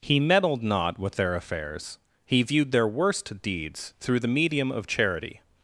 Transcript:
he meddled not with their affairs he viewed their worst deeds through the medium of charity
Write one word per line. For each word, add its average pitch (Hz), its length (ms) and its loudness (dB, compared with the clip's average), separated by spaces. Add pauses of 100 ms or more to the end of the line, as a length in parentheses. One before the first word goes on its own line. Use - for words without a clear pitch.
he 143 180 2
meddled 160 440 2
not 101 340 0
with 98 180 -4
their 90 200 0
affairs 78 640 -8 (260)
he 123 180 4
viewed 139 300 0
their 117 160 4
worst 123 540 -2
deeds 80 580 -6
through 123 200 0
the 117 80 -2
medium 139 440 0
of 113 140 -4
charity 90 560 -2 (220)